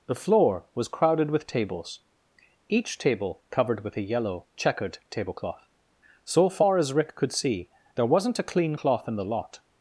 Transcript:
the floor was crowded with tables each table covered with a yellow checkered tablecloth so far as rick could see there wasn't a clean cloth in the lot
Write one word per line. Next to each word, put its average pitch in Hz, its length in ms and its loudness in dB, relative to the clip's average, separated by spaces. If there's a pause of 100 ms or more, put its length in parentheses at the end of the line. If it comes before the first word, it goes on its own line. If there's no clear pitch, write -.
the 127 80 -2
floor 160 580 2
was 117 140 -2
crowded 160 420 2
with 151 160 0
tables 95 580 -4 (680)
each 226 280 -2
table 101 520 -2
covered 117 340 0
with 107 140 -6
a 107 40 -4
yellow 101 540 -4
checkered - 440 -2 (100)
tablecloth - 580 -8 (560)
so 180 240 4
far 190 300 4
as 135 160 2
rick 151 220 0
could 139 180 -2
see 101 360 -4 (260)
there 120 100 2
wasn't 190 340 2
a - 100 -6
clean 160 280 0
cloth 139 340 0
in 113 60 -4
the 101 100 -4
lot - 360 -6 (200)